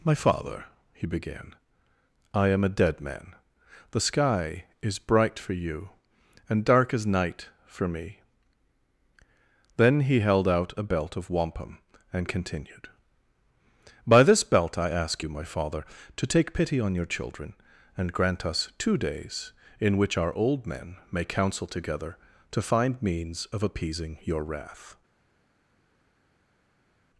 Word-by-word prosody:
"My 155 -2 +4
father," - - 0 0.3
he - - -7
began, - - -8 0.8
"I 100 -1 +4
am 95 0 +3
a 95 -1 +1
dead - - +3
man. - - -11 0.6
The - - 0
sky 90 - +1 0.2
is 105 -1 -4
bright 110 -1 +4
for 100 - -6
you, 85 -4 -7 0.6
and 110 -1 +1
dark 125 0 +6
as 120 -6 -1
night 95 -4 -1 0.2
for 95 - -4
me." 85 +4 -8 1.6
Then 125 +6 +7
he 135 -3 +4
held 95 -2 +4
out 90 -1 +2
a 105 - -4
belt 90 -6 -3
of 95 0 -8
wampum, 85 -3 -4 0.3
and 90 -1 -3
continued: 85 -6 -7 1.2
"By 115 +2 +11
this 215 +7 +7
belt 85 - +2
I 85 +1 0
ask 85 -2 -2
you, 80 - -6
my 75 +1 -9
father, 80 -2 -5 0.3
to - - -3
take 165 -1 +3
pity 160 -6 +1
on 100 -6 0
your 85 -1 -4
children, - - -7 0.4
and 90 -3 -3
grant 90 0 0
us - - -1
two - - +2
days - - -6 0.3
in 100 -2 +3
which 100 0 +2
our 85 0 0
old 125 +5 0
men 90 -3 -10
may 85 -2 -2
counsel 95 0 -1
together - - -7 0.4
to - - -1
find 120 +1 +1
means 85 -3 -3
of 110 -1 -4
appeasing 80 -4 -5
your 80 -3 -3
wrath." 75 -2 -11
95 Hz, 145 wpm, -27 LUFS, 85-110 Hz, 1.6 s, By